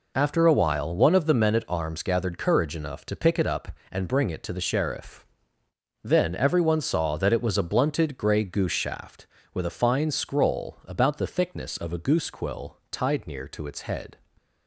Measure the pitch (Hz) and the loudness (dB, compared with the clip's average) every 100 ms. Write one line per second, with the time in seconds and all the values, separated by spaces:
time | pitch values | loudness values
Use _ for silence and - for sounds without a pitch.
0 | _ 127 143 165 165 127 82 73 73 87 | _ 0 0 4 4 6 2 0 -2 4
1 | 135 180 156 131 107 110 - 87 80 82 | 4 4 4 2 4 2 0 -4 -4 -6
2 | - 90 90 85 - 151 80 82 73 67 | 0 0 0 -2 0 2 0 -4 -8 -10
3 | - - 165 165 107 73 - - _ 95 | -10 0 2 2 0 -2 -6 -16 _ -6
4 | 92 135 110 78 - 90 - 107 80 60 | -2 0 -2 -4 -6 -6 -2 -2 -2 -4
5 | - - _ _ _ _ _ _ _ _ | -12 -20 _ _ _ _ _ _ _ _
6 | 110 156 85 85 139 180 160 160 - 92 | 2 2 2 2 2 4 2 0 0 0
7 | 80 78 98 113 117 98 85 107 151 156 | 0 2 2 2 2 0 2 2 2 0
8 | 160 139 104 107 98 104 90 - - - | -2 0 2 2 2 0 0 0 -4 -8
9 | - - - _ _ - 85 - 120 131 | -12 -20 -20 _ _ -4 -4 0 2 2
10 | 156 - - 143 104 65 50 - - 90 | 0 -4 -4 0 0 0 -8 -12 -10 0
11 | 131 - 92 - 180 - 64 - 85 82 | 0 0 -4 -2 -4 -4 -10 -8 -6 -4
12 | 101 160 - - 76 55 69 _ _ - | 0 0 -2 -6 -6 -6 -10 _ _ -4
13 | 131 151 - 69 65 - 71 - - 80 | -2 -2 -4 -10 -10 -8 -8 -8 -6 -6
14 | - - _ _ _ _ | -8 -18 _ _ _ _